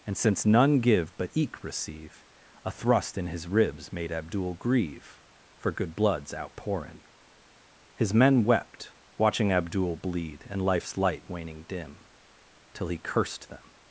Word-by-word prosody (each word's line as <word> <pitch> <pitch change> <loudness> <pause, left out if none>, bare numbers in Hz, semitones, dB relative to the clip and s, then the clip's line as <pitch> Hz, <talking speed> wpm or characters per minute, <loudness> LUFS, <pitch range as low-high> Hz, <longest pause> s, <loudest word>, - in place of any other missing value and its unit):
And 100 -2 -4
since 105 -3 +2
none 130 +7 +7
give 110 -10 +3
but - - -4
eke - - -2
receive, 80 0 -8 0.4
A - - -4
thrust - - +1
in 90 -2 -3
his 85 -1 -7
ribs 105 +1 +1
made 85 -2 -5
Abdul 90 +3 -4
grieve 115 - -2 0.3
For - - -2
good 80 - -5
bloods 100 -9 +1
outpourin'. 95 -7 -7 0.9
His 105 -3 0
men 130 +1 +7
wept, 120 +2 0 0.2
watching 110 -1 +3
Abdul 90 -1 0
bleed 85 -4 -6
And 100 -1 -4
life's 95 -2 0
light - - 0
waning 80 -3 -9
dim, 85 -5 -10 0.7
Till - - -5
he 85 0 -4
cursed 80 - -2
them. - - -18
90 Hz, 145 wpm, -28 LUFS, 80-105 Hz, 0.9 s, none